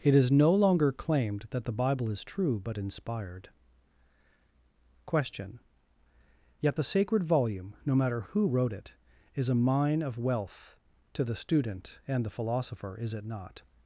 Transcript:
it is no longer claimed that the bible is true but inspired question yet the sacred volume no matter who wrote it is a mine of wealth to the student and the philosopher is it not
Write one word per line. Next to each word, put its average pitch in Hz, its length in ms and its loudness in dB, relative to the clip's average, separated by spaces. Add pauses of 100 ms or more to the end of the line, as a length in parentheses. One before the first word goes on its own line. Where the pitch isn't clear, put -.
it 139 120 6
is 131 160 6
no 147 200 8
longer 185 400 4
claimed 117 600 -2
that 123 140 -6
the 120 60 -4
bible 123 380 -2
is 104 140 -6
true 147 400 -2
but 107 140 -6
inspired 98 720 -8 (1600)
question 120 540 -4 (1000)
yet 147 160 0
the 151 80 -2
sacred 196 400 0
volume 113 520 0 (100)
no 139 100 2
matter 123 260 2
who 202 260 0
wrote 127 260 0
it 95 200 -14 (420)
is 127 140 -2
a 127 60 2
mine 139 480 2
of 120 160 -6
wealth 120 560 -4 (400)
to 139 100 0
the 113 100 -2
student 113 720 -2
and 127 180 0
the 107 40 -4
philosopher 113 720 -4
is 110 160 -4
it 104 100 -10
not 107 380 -10 (220)